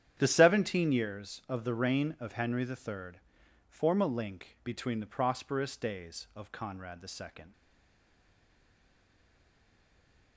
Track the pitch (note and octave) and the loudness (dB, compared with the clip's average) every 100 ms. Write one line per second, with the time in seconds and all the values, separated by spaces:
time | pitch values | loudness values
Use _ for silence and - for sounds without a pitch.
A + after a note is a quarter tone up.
0 | _ - C3+ - E3+ G#3 F#3 F3+ E3 B2+ | _ 0 2 10 10 8 2 0 2 2
1 | G#2+ G2+ G2+ - - B2+ A#2 A#2 B2 C3+ | 0 -6 -12 -16 -6 -4 -2 0 2 2
2 | D3 - A#2 - A#2+ A#2+ B2+ C3 - G2 | 0 -4 -8 -4 -2 0 -2 -6 -8 -8
3 | F2+ F2+ _ _ - _ _ - D#3 G3 | -10 -16 _ _ -20 _ _ 0 2 4
4 | F3+ A#2 G#2+ F#2 - - - A#2 B2+ A2 | 2 0 -4 -10 -16 -12 -10 -6 -4 -4
5 | G#2 - B2+ B2 - C#3 C3+ - A#2 F#2+ | -4 0 0 0 -4 -4 -4 -4 -6 -6
6 | E2+ - - G#2 G#2 - G#2+ F#2+ F2+ F2 | -10 -14 -14 -16 -14 -8 -8 -8 -12 -12
7 | F#2 - F2 - E2 - _ _ _ _ | -12 -12 -12 -14 -20 -20 _ _ _ _
8 | _ _ _ _ _ _ _ _ _ _ | _ _ _ _ _ _ _ _ _ _
9 | _ _ _ _ _ _ _ _ _ _ | _ _ _ _ _ _ _ _ _ _
10 | _ _ _ | _ _ _